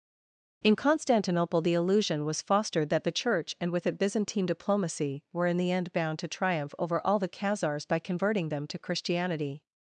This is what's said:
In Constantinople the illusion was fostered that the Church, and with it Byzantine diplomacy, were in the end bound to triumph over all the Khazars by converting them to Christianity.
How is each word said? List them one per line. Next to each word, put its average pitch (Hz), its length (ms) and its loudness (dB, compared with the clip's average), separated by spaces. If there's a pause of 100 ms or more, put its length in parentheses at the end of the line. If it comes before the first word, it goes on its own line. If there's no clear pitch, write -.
(640)
In 214 140 6
Constantinople 190 840 2
the 170 120 2
illusion 170 520 2
was 156 160 -2
fostered 196 480 0
that 160 140 0
the 175 80 0
Church, 185 480 -2
and 175 140 -2
with 175 120 -2
it 170 140 0
Byzantine 202 480 0
diplomacy, 165 880 -2
were 175 140 0
in 175 100 2
the 180 160 2
end 180 180 -2
bound 160 300 -2
to 165 80 -6
triumph 165 500 -2
over 170 260 0
all 202 140 2
the 180 160 -2
Khazars 175 520 -2
by 165 120 2
converting 185 480 0
them 147 220 -4
to 175 100 -10
Christianity. 170 880 -4 (160)